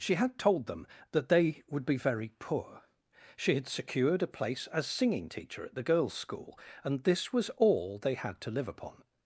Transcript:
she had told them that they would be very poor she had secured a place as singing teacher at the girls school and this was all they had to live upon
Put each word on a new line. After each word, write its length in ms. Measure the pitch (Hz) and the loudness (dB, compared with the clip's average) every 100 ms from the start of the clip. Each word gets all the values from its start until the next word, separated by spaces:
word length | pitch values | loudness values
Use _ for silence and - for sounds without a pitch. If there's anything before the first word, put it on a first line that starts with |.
she 140 | - | 2
had 240 | 170 254 - | 2 2 2
told 260 | 208 175 | 2 2
them 220 | 104 82 - - - | -2 -8 -12 -20 -2
that 180 | 156 131 | 0 6
they 320 | 175 165 147 - | 6 6 0 -6
would 160 | 143 | -4
be 100 | 131 | 0
very 360 | 135 139 117 110 _ | 0 2 -2 -6 _
poor 420 | - 143 - - _ _ _ _ - - | -4 -4 -4 -16 _ _ _ _ -20 -2
she 160 | - | 0
had 140 | 143 131 | 0 0
secured 560 | - - 135 131 180 | -8 -4 2 2 2
a 40 | 180 | -2
place 380 | - 110 131 - | -2 -4 -4 -4
as 140 | 160 - | -4 -4
singing 420 | - 247 139 82 | 0 0 0 -4
teacher 340 | - - - | -12 -10 -10
at 120 | 82 | -8
the 80 | - | -6
girls 320 | 127 170 120 | 0 2 2
school 420 | - - - - - - - | -4 -8 -10 -10 -18 -20 -10
and 200 | - 139 | -4 0
this 280 | 180 185 - | 2 0 0
was 200 | 247 - | -2 -2
all 480 | - 220 123 90 104 | 4 4 4 0 -2
they 160 | 135 | -2
had 260 | 131 120 110 | -2 -6 -6
to 80 | - | -6
live 180 | 117 113 | -4 -6
upon 360 | - 76 - _ _ | -8 -14 -14 _ _